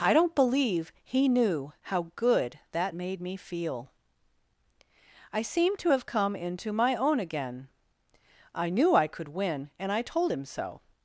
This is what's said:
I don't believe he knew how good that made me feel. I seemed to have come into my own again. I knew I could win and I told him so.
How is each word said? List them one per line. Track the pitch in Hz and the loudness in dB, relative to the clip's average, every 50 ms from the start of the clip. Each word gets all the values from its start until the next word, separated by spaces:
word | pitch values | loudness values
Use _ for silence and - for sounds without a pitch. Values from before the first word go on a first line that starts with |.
| 170 | 4
I | 180 226 | 6 6
don't | 302 349 330 - | 6 4 4 4
believe | 294 262 240 240 285 269 233 185 165 165 - _ _ _ | 2 2 4 4 2 2 2 0 -2 -2 -6 _ _ _
he | - - 262 277 269 | -2 0 2 4 4
knew | 247 247 240 208 170 147 135 147 - _ _ | 4 4 4 2 2 0 -4 -8 -14 _ _
how | - 196 180 170 165 _ | -2 -2 -2 -2 -4 _
good | - 220 247 240 175 127 123 156 - _ _ | 0 2 4 4 4 2 -2 -6 -14 _ _
that | - 165 180 196 - | -4 -2 -2 -2 -4
made | 175 180 185 190 175 | -6 -6 -6 -6 -6
me | 175 180 190 | -6 -8 -8
feel. | 185 - - 180 170 170 160 135 120 131 - _ _ _ _ _ _ _ _ _ _ _ _ _ _ _ _ _ _ - _ _ _ _ - - - - - | -8 -10 -8 -6 -4 -4 -4 -4 -6 -8 -12 _ _ _ _ _ _ _ _ _ _ _ _ _ _ _ _ _ _ -20 _ _ _ _ -20 -20 -20 -20 -6
I | - 214 | -6 -6
seemed | 226 - - 339 339 370 415 - | -6 -2 0 2 2 2 0 0
to | - 349 | 2 2
have | 277 262 - | 2 2 2
come | - - 220 196 202 202 | -2 0 0 0 0 -2
into | - 170 175 180 175 - 220 | -4 -4 -6 -6 -6 -6 -4
my | 208 220 233 254 254 | 0 0 0 0 2
own | 190 247 294 311 254 | 0 0 0 2 0
again. | 190 160 - 147 135 127 123 127 131 131 _ _ _ _ _ _ _ _ _ _ _ _ _ _ - _ - | -2 -2 -4 -4 -4 -6 -8 -10 -14 -18 _ _ _ _ _ _ _ _ _ _ _ _ _ _ -20 _ -6
I | 170 175 170 | -4 -4 0
knew | 180 208 294 370 330 | 2 4 4 6 6
I | 175 156 156 | 4 4 2
could | - - 160 143 | -4 -10 -10 -8
win | 147 180 202 185 151 139 139 147 _ | -6 -4 -2 -2 -2 -4 -6 -10 _
and | - 196 196 | -8 -6 -4
I | 202 220 | -2 -4
told | 240 - - 330 359 330 | -4 -4 -2 -2 0 0
him | 165 135 139 | -2 -4 -6
so. | - - - 101 92 - - _ _ _ _ | -8 -8 -8 -6 -8 -10 -14 _ _ _ _